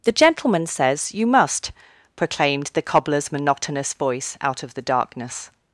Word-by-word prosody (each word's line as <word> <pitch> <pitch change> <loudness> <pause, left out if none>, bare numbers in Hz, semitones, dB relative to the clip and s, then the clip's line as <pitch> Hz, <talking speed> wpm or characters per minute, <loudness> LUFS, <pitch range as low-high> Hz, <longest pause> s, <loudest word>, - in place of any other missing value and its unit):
"The 230 - +4
gentleman 290 - +4
says 140 -3 0
you 220 +3 -1
must,'" 260 +2 +3 0.4
proclaimed 145 -2 0
the 160 - 0
cobbler's 150 -2 0
monotonous 140 0 -1
voice 130 -1 -3
out 140 +1 -3
of 125 -4 -13
the 135 - -9
darkness. 125 -1 -4
145 Hz, 145 wpm, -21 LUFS, 135-165 Hz, 0.4 s, The